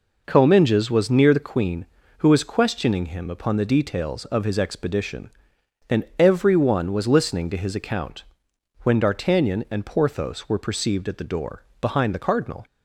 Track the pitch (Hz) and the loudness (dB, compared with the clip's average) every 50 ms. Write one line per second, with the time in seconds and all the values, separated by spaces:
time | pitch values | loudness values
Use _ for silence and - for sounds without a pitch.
0 | _ _ _ _ _ - - 147 131 147 190 202 170 117 110 104 110 120 117 113 | _ _ _ _ _ 2 4 4 6 8 6 6 6 4 2 0 0 2 0 0
1 | 101 110 123 131 139 147 147 143 143 - - 131 107 90 87 85 95 _ _ _ | 2 2 2 4 6 6 4 2 -2 -4 -4 -2 -2 -2 -4 -6 -10 _ _ _
2 | _ _ _ _ - 151 151 135 - - - - 233 220 - - - 127 101 90 | _ _ _ _ 4 4 4 4 2 -2 0 0 0 0 -2 -2 -2 0 0 0
3 | 87 76 82 90 90 82 87 - - 120 107 104 104 104 127 147 143 - - 90 | -4 -6 -8 -10 -8 -10 -10 -6 -4 -2 0 0 0 2 0 0 0 -2 -4 -6
4 | 82 76 64 - - - - 113 104 107 95 104 95 - - - - 90 92 101 | -4 -4 -8 -10 -8 -4 -4 -2 -2 -2 -2 -2 -2 -4 -6 -8 -6 -4 -4 -4
5 | 98 - - 60 50 - _ _ _ _ _ _ _ _ _ _ _ - 123 110 | -4 -4 -10 -12 -14 -16 _ _ _ _ _ _ _ _ _ _ _ -2 -2 -2
6 | - _ - - 165 185 190 180 - 196 190 175 143 127 107 90 85 92 98 104 | -2 _ 0 4 4 4 4 4 2 2 4 4 2 2 2 0 -2 -2 -4 -4
7 | 101 117 135 160 - - - 90 85 85 98 90 98 98 95 107 - - 113 98 | 0 2 2 2 2 2 -4 -4 -4 -4 -6 -4 -6 -6 -6 -6 -6 -6 -6 -6
8 | 76 - - - - - _ _ _ _ _ _ _ _ _ _ - 123 117 117 | -6 -8 -12 -18 -20 -20 _ _ _ _ _ _ _ _ _ _ 0 0 2 2
9 | 110 101 101 - - - 180 185 147 104 92 107 123 _ 110 104 104 - - 165 | 2 0 -2 -2 -2 0 2 2 2 0 -2 -2 -4 _ -6 -6 -6 -4 -2 0
10 | 156 139 - - 78 64 60 - - - 113 98 - - 107 - - 117 101 95 | 0 0 -2 -6 -6 -6 -8 -12 -6 -4 -4 -4 -2 -6 -6 -4 -2 -2 -2 -2
11 | 95 104 95 - 85 - 92 82 73 57 - - _ _ _ _ - 120 - 139 | -4 -8 -8 -8 -8 -6 -6 -6 -6 -8 -12 -14 _ _ _ _ -6 -2 0 0
12 | 127 110 92 92 - - 208 240 - - 73 - - _ _ _ | 0 0 -2 -2 -2 -2 -2 -2 -4 -8 -12 -14 -16 _ _ _